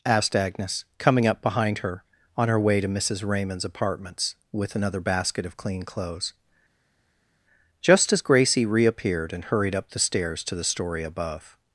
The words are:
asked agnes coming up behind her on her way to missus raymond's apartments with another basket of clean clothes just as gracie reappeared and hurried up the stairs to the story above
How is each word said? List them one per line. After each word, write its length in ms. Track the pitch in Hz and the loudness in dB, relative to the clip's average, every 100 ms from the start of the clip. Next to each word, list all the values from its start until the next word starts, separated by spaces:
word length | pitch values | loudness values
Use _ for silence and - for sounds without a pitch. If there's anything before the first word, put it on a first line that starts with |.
asked 300 | - 110 - | 4 2 4
agnes 500 | 104 95 - 95 - - _ | 0 0 -4 -8 -8 -12 _
coming 300 | - 127 113 | 2 4 2
up 140 | 101 | 0
behind 380 | 117 104 107 107 | -2 0 -2 -2
her 240 | 98 92 _ _ _ - | -6 -8 _ _ _ -2
on 100 | 113 | 2
her 120 | 110 | 2
way 220 | 104 101 | 4 2
to 60 | 98 | 0
missus 360 | 101 - 101 | -2 -2 -4
raymond's 420 | 104 101 95 92 | -2 -2 -2 -4
apartments 680 | 92 - 104 85 95 90 - - _ | -8 -4 -4 -4 -10 -6 -6 -8 _
with 240 | 107 101 | -6 -4
another 260 | 110 101 95 | -2 -2 -2
basket 440 | 90 92 92 - | -2 0 -2 -4
of 120 | 87 - | -8 -8
clean 260 | 107 95 | -8 -6
clothes 500 | 87 - 90 85 - _ _ _ _ _ _ _ _ _ _ _ _ _ _ _ | -8 -8 -8 -6 -10 _ _ _ _ _ _ _ _ _ _ _ _ _ _ _
just 300 | - 190 - | 6 6 6
as 80 | 190 | 0
gracie 440 | - 127 131 - | 4 4 6 2
reappeared 680 | 110 113 113 - 104 85 82 | 2 4 4 2 -2 -2 -4
and 120 | 90 | -8
hurried 300 | - 110 98 | -2 0 0
up 160 | 95 - | -2 -6
the 80 | 101 | -4
stairs 440 | - 104 85 80 | -2 0 -2 -6
to 100 | - | -8
the 80 | 87 | -6
story 400 | 82 - 87 82 | -4 -4 -4 -4
above 540 | 80 85 82 76 - _ _ | -6 -6 -8 -8 -14 _ _